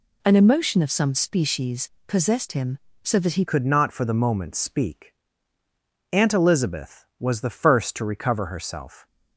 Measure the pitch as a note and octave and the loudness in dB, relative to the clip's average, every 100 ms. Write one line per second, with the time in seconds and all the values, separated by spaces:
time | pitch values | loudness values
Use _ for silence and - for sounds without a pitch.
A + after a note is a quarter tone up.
0 | _ _ G3+ G3+ G3+ D4 E4 F#3+ D3 - | _ _ 4 6 6 6 0 0 0 -2
1 | C#3+ C3+ - F#3+ D3+ - B2+ B2 - _ | -2 -2 -4 -2 -2 -2 -6 -6 -10 _
2 | - G3 E3+ A#3+ - C#3+ B2+ C3+ - _ | -4 -2 0 -2 -4 -6 -4 -8 -14 _
3 | - G#3 F3 F3+ F#3 D3 B2+ D3 D3 - | -2 0 0 -2 0 0 2 2 0 -2
4 | A#2 A2+ B2 G#2 E2 - - - G2+ - | -2 0 0 -2 -6 -8 -6 -4 -4 -6
5 | - _ _ _ _ _ _ _ _ _ | -20 _ _ _ _ _ _ _ _ _
6 | _ F#3 A3 G3+ E3+ D#3+ A#2 E2 C2+ - | _ 0 2 4 4 2 0 -6 -12 -20
7 | _ _ B2 A2+ B2 - D#3+ B2+ - - | _ _ -4 -4 -6 0 2 2 0 -8
8 | G#2+ G#2 B2+ G#2+ F2 F2+ - D#2+ C2 - | -6 -4 -4 -2 -4 -8 -10 -12 -14 -20
9 | _ _ _ | _ _ _